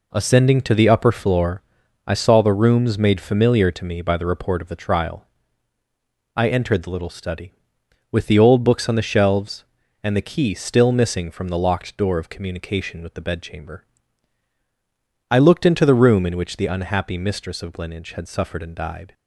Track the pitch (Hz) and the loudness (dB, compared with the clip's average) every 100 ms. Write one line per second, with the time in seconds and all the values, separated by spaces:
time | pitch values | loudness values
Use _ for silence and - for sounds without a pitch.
0 | _ 101 - 127 131 135 - 107 110 110 | _ -6 2 4 4 2 2 4 4 4
1 | 120 - 101 90 87 92 _ _ _ _ | 2 0 0 0 -2 -6 _ _ _ _
2 | - 101 - 110 107 98 117 120 120 98 | -6 -2 4 4 4 2 2 2 0 0
3 | 104 95 - 104 117 120 92 - 90 87 | 0 0 -2 0 2 4 2 0 -10 -6
4 | 85 87 90 87 - 90 85 - - 87 | -4 -4 -2 -4 -4 -6 -6 -12 -4 -2
5 | 82 85 _ _ _ _ _ _ _ _ | -2 -10 _ _ _ _ _ _ _ _
6 | _ _ _ - 117 127 120 101 85 90 | _ _ _ -4 -2 -2 0 -2 -2 -8
7 | 85 - 87 82 - _ _ _ _ _ | -8 -10 -10 -10 -12 _ _ _ _ _
8 | _ 117 - 104 113 131 117 120 - 113 | _ -4 2 6 6 6 4 0 0 -4
9 | - 107 101 101 104 - _ _ _ _ | 0 2 2 0 -4 -16 _ _ _ _
10 | 107 101 - - 127 90 - 120 120 123 | -4 -4 -4 -4 -4 -4 -2 2 4 2
11 | 117 - 85 - 92 87 90 87 - - | 0 -2 -8 -8 -6 -2 0 -2 -6 -4
12 | 98 87 80 - 98 87 - 98 - 85 | -2 -2 -6 -10 -10 -10 -6 -6 -6 -14
13 | 85 - 85 85 - 82 76 78 _ _ | -14 -12 -8 -8 -10 -18 -18 -20 _ _
14 | _ _ _ _ _ _ _ _ _ _ | _ _ _ _ _ _ _ _ _ _
15 | _ _ _ 123 151 175 180 165 147 123 | _ _ _ 4 6 6 2 4 4 6
16 | 123 104 90 87 87 - 92 92 90 98 | 6 4 0 -4 -8 -6 -4 -4 -4 -6
17 | - 90 95 - - - 85 - 82 82 | -4 -6 -6 -6 -10 -12 -12 -10 -12 -12
18 | 82 - 85 - 90 85 85 82 80 80 | -14 -14 -10 -8 -6 -8 -12 -10 -10 -10
19 | 85 _ | -18 _